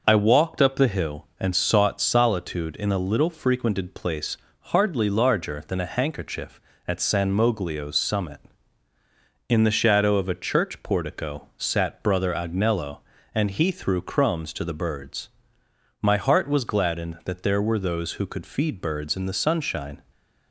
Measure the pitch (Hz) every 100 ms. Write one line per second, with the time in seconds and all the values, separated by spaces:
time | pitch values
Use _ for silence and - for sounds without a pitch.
0 | - 110 104 131 160 - 135 - 131 95
1 | 80 73 - _ 98 - - 107 101 -
2 | - 120 120 92 - 90 82 78 101 95
3 | 92 113 165 - 127 127 117 98 92 -
4 | 90 78 - - _ _ - 180 202 147
5 | 104 101 127 107 82 73 - 92 87 -
6 | 147 151 78 - 71 - _ _ - 87
7 | - 101 98 98 120 107 87 76 73 -
8 | - 101 82 - - _ _ _ _ _
9 | _ _ _ _ _ 113 110 104 113 104
10 | 104 101 92 90 - 160 190 - - 92
11 | 78 - 78 73 - _ - 104 90 -
12 | 107 95 92 82 87 90 110 98 73 71
13 | _ _ _ 113 104 98 180 - - 92
14 | - - 131 85 80 - 82 78 87 71
15 | 67 - - _ _ _ _ _ _ _
16 | 104 104 127 175 143 143 117 104 90 82
17 | 85 80 - 87 104 101 104 110 92 85
18 | 85 - 98 92 - - 160 98 82 76
19 | 76 95 92 92 156 165 - 80 71 71
20 | _ _ _ _ _